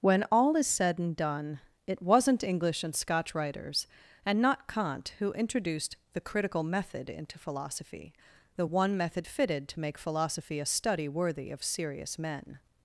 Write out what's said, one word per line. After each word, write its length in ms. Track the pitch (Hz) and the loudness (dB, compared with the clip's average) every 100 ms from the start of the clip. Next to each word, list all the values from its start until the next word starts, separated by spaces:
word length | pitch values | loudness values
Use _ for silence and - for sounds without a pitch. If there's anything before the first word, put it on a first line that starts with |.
When 240 | 196 190 - | 6 6 6
all 240 | 226 269 | 6 6
is 100 | 320 | 4
said 320 | 269 - 180 170 | 2 2 2 2
and 180 | 170 | -2
done, 440 | 156 151 147 151 147 - _ | -2 -2 -2 -6 -10 -14 _
it 160 | - 190 | -6 -4
wasn't 420 | 175 240 262 254 | 6 6 8 4
English 400 | - 180 170 156 | 2 2 2 0
and 120 | 165 | -4
Scotch 400 | - - 165 160 | -4 0 0 0
writers, 500 | 160 147 - - 143 - - - - | -4 -4 -6 -4 -4 -6 -16 -20 -6
and 160 | - 208 | 0 4
not 260 | 254 - - | 4 2 -2
Kant, 460 | 220 180 131 - - | -2 -2 -4 -10 -4
who 120 | 202 | -4
introduced 640 | - 226 254 175 156 - - _ | -2 -2 0 -2 -4 -6 -10 _
"the 60 | 180 | -10
critical 440 | - 208 202 165 | -4 -2 0 -2
method" 440 | 160 190 - - 127 | 0 -2 -4 -10 -10
into 300 | - 151 - | -10 -12 -10
philosophy, 720 | - 139 143 - - - - _ - - _ | -8 -6 -6 -10 -10 -14 -16 _ -20 -20 _
the 100 | - | -4
one 320 | 165 180 190 | 0 2 2
method 320 | 196 170 180 165 | 2 0 -2 -6
fitted 440 | - 254 147 139 | 0 0 0 -4
to 100 | - | -6
make 180 | 151 - | -6 -4
philosophy 640 | - 156 160 - - 147 | -4 0 0 -2 -4 -4
a 60 | 143 | -2
study 420 | - 233 180 147 | 0 0 0 -2
worthy 420 | 151 175 156 135 | 0 0 -2 -8
of 140 | 143 | -6
serious 540 | - - 156 139 139 - | -4 -2 -4 -6 -8 -6
men. 420 | 160 143 - 139 _ _ | -4 -6 -10 -18 _ _